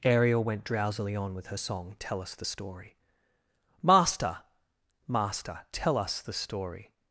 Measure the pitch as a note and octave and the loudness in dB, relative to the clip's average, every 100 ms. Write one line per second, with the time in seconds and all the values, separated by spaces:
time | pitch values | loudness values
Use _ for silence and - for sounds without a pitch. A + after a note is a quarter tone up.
0 | C3 A#2+ A#2+ A#2 A2+ G#2+ - A2 G#2 G#2 | 4 6 6 4 2 -4 -2 0 0 -2
1 | G2+ G#2 G2 F#2 - G2 - F#2+ F2 G2+ | -4 -4 -4 -6 -8 -8 -6 -6 -8 -10
2 | - G2 F2+ - - - G2 F#2 - _ | -6 -4 -6 -8 -8 -8 -10 -12 -16 _
3 | _ _ _ _ _ _ _ _ E3 F#3+ | _ _ _ _ _ _ _ _ 8 8
4 | E3+ - G#2+ - _ _ _ _ _ _ | 8 0 -4 -4 _ _ _ _ _ _
5 | - A#2+ G2+ - - F2 - - E3+ C3 | -2 0 0 -4 -10 -12 -12 -4 0 0
6 | F#2+ - - - - G#2 F#2 F2+ - _ | -2 -6 -8 -8 -6 -6 -6 -8 -16 _
7 | _ | _